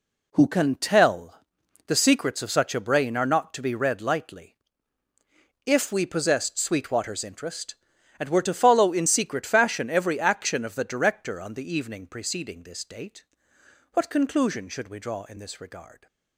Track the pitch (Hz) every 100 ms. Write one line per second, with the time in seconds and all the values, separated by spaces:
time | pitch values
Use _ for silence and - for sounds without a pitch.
0 | _ _ _ - 143 185 147 127 - 208
1 | 151 87 85 - _ _ _ _ - 151
2 | - 277 139 - 117 156 127 127 101 143
3 | 127 120 127 156 - - 131 117 135 104
4 | 113 156 - 92 82 _ _ _ _ _
5 | _ _ _ _ _ _ - 277 - 196
6 | 175 170 156 135 - - - 160 - 120
7 | 110 101 104 95 160 - - - _ _
8 | _ _ 139 175 180 165 247 233 196 175
9 | 165 - - 135 - 220 233 - 120 170
10 | 180 143 170 208 - 139 113 - 120 127
11 | 180 - - 92 98 110 151 165 117 101
12 | 92 120 107 180 127 85 85 87 - 98
13 | 190 - _ _ _ _ _ _ _ -
14 | - 294 277 302 247 123 92 - 101 104
15 | 117 104 101 101 101 - 95 95 - -
16 | _ _ _